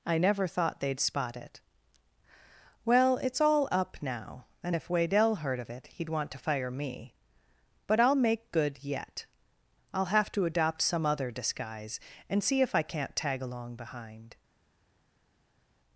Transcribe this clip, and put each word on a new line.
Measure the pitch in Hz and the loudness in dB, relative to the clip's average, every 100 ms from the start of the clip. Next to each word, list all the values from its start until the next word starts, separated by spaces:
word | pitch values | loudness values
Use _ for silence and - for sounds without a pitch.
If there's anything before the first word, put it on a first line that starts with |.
I | - 165 | 0 2
never | 180 202 185 | 2 2 0
thought | - 165 - | 0 -2 0
they'd | 139 131 | -4 -2
spot | - 143 123 | -2 -2 -6
it. | 120 - - _ _ _ _ _ _ _ - - - - _ | -8 -14 -18 _ _ _ _ _ _ _ -20 -20 -20 -20 _
Well, | 220 247 262 - | 4 6 6 2
it's | 254 - | 0 2
all | 302 302 285 | 4 4 2
up | 185 180 - | 0 -2 -4
now, | 143 120 98 127 - _ | -6 -6 -8 -14 -16 _
and | 175 | -2
if | 170 - | -2 0
Waydell | 175 170 196 220 202 | 0 4 4 4 2
heard | 147 127 | -2 -4
of | 120 | -6
it | 123 - | -10 -14
he'd | - 156 | -8 -4
want | 156 147 | -4 -4
to | - | -6
fire | - 143 127 | -2 -2 -2
me. | 127 143 - - _ _ _ _ _ _ _ - | -4 -6 -8 -14 _ _ _ _ _ _ _ 0
But | 214 | 4
I'll | 247 | 6
make | 285 233 226 _ | 6 4 2 _
good | 165 147 139 | 0 2 -2
yet. | 139 135 - - - _ _ _ _ _ _ | -4 -4 -6 -12 -14 _ _ _ _ _ _
I'll | 185 | -2
have | 175 214 202 | 2 2 2
to | - | 0
adopt | 175 165 160 - | 0 2 0 0
some | - 170 | -2 2
other | 156 147 127 | 2 0 -2
disguise, | 117 113 - 113 110 107 - - - - | -4 -6 -6 -8 -8 -10 -12 -14 -20 -2
and | 202 | 0
see | - 269 | 2 2
if | 254 | 4
I | 175 | 2
can't | - 160 139 | 0 -4 -4
tag | - 151 131 | -2 -2 -2
along | 127 123 120 | -4 -6 -8
behind." | 120 117 123 110 110 113 - _ _ _ _ _ _ _ _ _ _ _ _ _ _ _ | -10 -10 -10 -12 -14 -18 -20 _ _ _ _ _ _ _ _ _ _ _ _ _ _ _